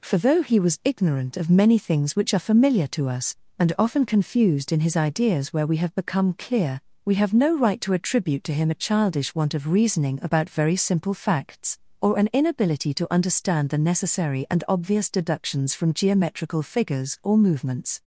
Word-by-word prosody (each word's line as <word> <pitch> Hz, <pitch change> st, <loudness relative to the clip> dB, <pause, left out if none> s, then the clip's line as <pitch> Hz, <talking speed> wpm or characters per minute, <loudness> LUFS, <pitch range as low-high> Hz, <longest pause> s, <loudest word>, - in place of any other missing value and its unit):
For 195 Hz, -, -1 dB
though 285 Hz, -, +3 dB
he 240 Hz, -8 st, +2 dB
was 175 Hz, -5 st, +1 dB
ignorant 155 Hz, -, -1 dB
of 175 Hz, -2 st, -4 dB
many 205 Hz, +6 st, +7 dB
things 150 Hz, -7 st, -1 dB
which 205 Hz, +2 st, 0 dB
are 195 Hz, -, +3 dB
familiar 220 Hz, -, +4 dB
to 140 Hz, 0 st, -3 dB
us, 125 Hz, -1 st, -3 dB, 0.2 s
and 175 Hz, -2 st, +2 dB
often 235 Hz, +7 st, +2 dB
confused 200 Hz, -, +1 dB
in 160 Hz, -1 st, +1 dB
his 165 Hz, +1 st, 0 dB
ideas 155 Hz, -1 st, 0 dB
where 155 Hz, -1 st, -1 dB
we 160 Hz, 0 st, 0 dB
have 170 Hz, +1 st, -3 dB
become 190 Hz, 0 st, -1 dB
clear, 170 Hz, -, -3 dB, 0.2 s
we 200 Hz, -1 st, +2 dB
have 205 Hz, +1 st, 0 dB
no 295 Hz, +8 st, +4 dB
right 225 Hz, -8 st, +1 dB
to 190 Hz, -, -1 dB
attribute 180 Hz, -, -1 dB
to 155 Hz, -, -3 dB
him 160 Hz, +2 st, 0 dB
a 160 Hz, -, -7 dB
childish 205 Hz, -, 0 dB
want 155 Hz, -2 st, -1 dB
of 155 Hz, -1 st, -4 dB
reasoning 170 Hz, -9 st, +1 dB
about 160 Hz, -2 st, 0 dB
very 155 Hz, +2 st, 0 dB
simple 185 Hz, 0 st, 0 dB
facts, 185 Hz, -7 st, -3 dB, 0.2 s
or 205 Hz, -, +2 dB
an 205 Hz, +1 st, +2 dB
inability 220 Hz, -, 0 dB
to 170 Hz, +3 st, -3 dB
understand 175 Hz, -4 st, +1 dB
the 150 Hz, -, -2 dB
necessary 160 Hz, -3 st, 0 dB
and 175 Hz, -3 st, 0 dB
obvious 195 Hz, +3 st, 0 dB
deductions 155 Hz, -6 st, -2 dB
from 165 Hz, -2 st, -1 dB
geometrical 165 Hz, -3 st, 0 dB
figures 145 Hz, -, -3 dB
or 205 Hz, +2 st, +2 dB
movements. 150 Hz, -, 0 dB
175 Hz, 185 wpm, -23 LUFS, 155-205 Hz, 0.2 s, many